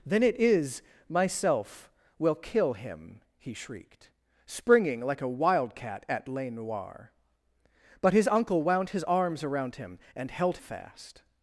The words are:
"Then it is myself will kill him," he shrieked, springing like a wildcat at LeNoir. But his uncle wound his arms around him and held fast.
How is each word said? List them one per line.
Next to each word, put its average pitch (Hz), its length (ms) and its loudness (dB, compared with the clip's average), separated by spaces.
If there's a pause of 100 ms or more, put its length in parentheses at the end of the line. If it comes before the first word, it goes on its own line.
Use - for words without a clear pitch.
"Then 202 180 2
it 240 140 4
is 185 440 2 (260)
myself 175 840 0 (260)
will 156 160 2
kill 160 400 0
him," 95 480 -14 (160)
he - 160 -12
shrieked, - 560 -16 (380)
springing 185 540 4
like 135 200 -4
a 135 60 -2
wildcat 127 840 0
at 123 180 -4
LeNoir. 113 840 -8 (880)
But 185 140 4
his 208 140 6
uncle 208 360 2
wound 180 280 0
his 185 120 -4
arms 175 400 0
around 135 320 -4
him 90 240 -14 (160)
and 131 160 -8
held 180 260 -2
fast. - 640 -16 (220)